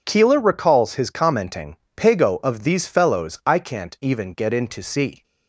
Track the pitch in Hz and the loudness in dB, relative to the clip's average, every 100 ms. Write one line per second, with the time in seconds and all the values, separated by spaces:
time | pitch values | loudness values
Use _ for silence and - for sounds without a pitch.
0 | - 208 226 294 220 175 175 135 110 - | 0 4 4 4 2 2 4 4 2 -2
1 | 120 - 165 120 90 87 73 - _ - | -6 0 0 0 -4 -10 -12 -16 _ 0
2 | 214 220 117 90 135 113 117 180 - - | 2 4 2 2 -4 -2 -2 -2 0 2
3 | 170 98 80 - - 170 - 113 87 - | 2 0 -4 -4 0 0 -2 -10 -10 -8
4 | 131 117 95 87 110 120 120 - 92 143 | -4 -4 -6 -4 -2 -2 -4 -8 -8 -4
5 | 135 - _ _ | -4 -6 _ _